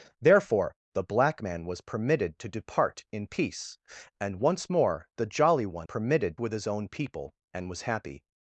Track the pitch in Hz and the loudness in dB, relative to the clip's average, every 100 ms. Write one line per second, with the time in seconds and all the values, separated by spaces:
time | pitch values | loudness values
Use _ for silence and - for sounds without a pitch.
0 | - _ 139 196 - 107 85 - _ 98 | -20 _ 6 6 6 0 0 -6 _ -4
1 | 92 107 143 - 101 85 85 90 - 113 | 0 4 4 2 -6 -6 -6 -8 -6 -4
2 | 117 151 87 - 107 110 - - 131 - | 0 2 0 -4 -10 -10 -4 0 0 -2
3 | _ 107 104 - 120 - - - _ - | _ -10 -6 -2 -2 -4 -14 -16 _ -20
4 | - _ 101 92 135 185 - 180 113 78 | -20 _ -6 0 0 0 0 2 2 0
5 | - - 110 - 151 160 101 85 82 117 | -8 -6 -4 2 4 4 0 -6 -8 -4
6 | 113 156 98 78 117 107 107 104 101 - | 0 2 0 -2 -4 -2 -2 -4 -6 -6
7 | 143 80 71 _ _ 92 90 87 - 110 | -8 -8 -12 _ _ -8 -8 -6 -4 -4
8 | - 69 _ _ | -6 -14 _ _